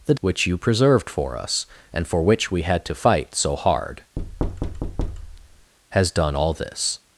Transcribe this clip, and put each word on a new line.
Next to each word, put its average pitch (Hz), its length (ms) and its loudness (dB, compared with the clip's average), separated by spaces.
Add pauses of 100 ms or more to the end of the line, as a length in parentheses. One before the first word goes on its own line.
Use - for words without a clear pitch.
The 147 140 0
which - 260 -2
you 90 120 -2
preserved 120 520 4
for 65 280 -4
us, - 280 -4 (280)
and 85 120 0
for 85 160 0
which 104 300 4
we 87 120 0
had 87 220 2
to 80 100 -4
fight 104 400 0
so 73 200 0
hard, - 480 0 (1900)
has 95 220 2
done 76 240 2
all 78 180 2
this." - 460 -4 (180)